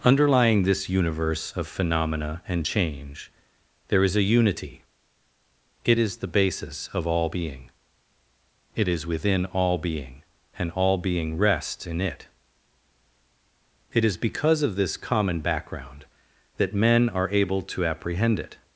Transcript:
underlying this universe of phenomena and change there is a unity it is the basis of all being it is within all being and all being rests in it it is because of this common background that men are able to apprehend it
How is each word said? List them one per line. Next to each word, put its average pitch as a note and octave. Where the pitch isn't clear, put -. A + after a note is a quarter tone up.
underlying B2+
this F#2
universe D#2+
of E2
phenomena D#2+
and E2+
change C#2+
there F#2+
is F#2+
a G#2
unity G#2
it A#2
is G#2+
the F#2+
basis F2
of F2
all E2
being D2+
it G2+
is D#2+
within F#2
all F#2
being D2
and E2+
all F#2+
being E2+
rests G2
in E2+
it -
it A2+
is G2
because D3+
of A2+
this F#2
common F#2+
background D2
that F#2+
men A#2
are F#2
able G2
to F2+
apprehend F2+
it -